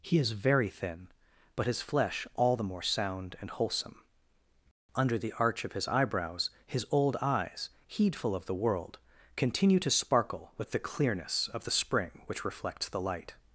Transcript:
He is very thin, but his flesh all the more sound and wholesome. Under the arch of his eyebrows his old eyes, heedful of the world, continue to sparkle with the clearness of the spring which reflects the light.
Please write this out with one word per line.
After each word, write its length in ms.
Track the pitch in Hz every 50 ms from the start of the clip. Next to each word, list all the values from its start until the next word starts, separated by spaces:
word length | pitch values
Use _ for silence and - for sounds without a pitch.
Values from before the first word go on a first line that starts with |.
He 160 | - - 170
is 140 | 165 135 107
very 380 | 110 101 95 135 139 135 113 95
thin, 400 | - - - 90 82 87 92 - - _ _ _ _ _ _ _ _
but 120 | - 113
his 140 | 123 113 -
flesh 460 | - - 147 147 117 92 - - - - -
all 220 | - 123 123 127
the 80 | 117 110
more 200 | 95 92 87
sound 540 | - - - - 104 98 95 95 95 92 - -
and 100 | 104 -
wholesome. 520 | - - 117 - - - - - - - _ _ _ _ _ _ _ _ _ _ _ _ _ _ _ _ _ _ _
Under 240 | - 131 123 117 107
the 140 | 117 107 - -
arch 260 | 117 117 110 - -
of 80 | 110
his 160 | - 101 - -
eyebrows 640 | - 131 139 110 - 95 85 82 87 87 - - _ - _
his 200 | - - 127 104 -
old 260 | - 143 143 143 - -
eyes, 500 | 127 139 135 107 87 - - - - - _ _ _
heedful 500 | _ - - 208 202 - - - 113 95
of 100 | 90 -
the 80 | - 95
world, 440 | 92 107 117 101 87 82 - - - _ _ _ - - _ _
continue 440 | - 135 123 117 - 196 196 190 185
to 100 | - 139
sparkle 600 | - - - - 139 120 110 - - 82 82 - _
with 140 | - 107 -
the 80 | - -
clearness 680 | - - - - 147 127 104 87 76 - - - - - -
of 100 | 113 -
the 80 | 120
spring 520 | - - - - - 113 90 85 - - -
which 180 | - 98 - -
reflects 460 | 101 - - - 92 - - - -
the 100 | - 98
light. 360 | 92 95 90 85 - - - - _ _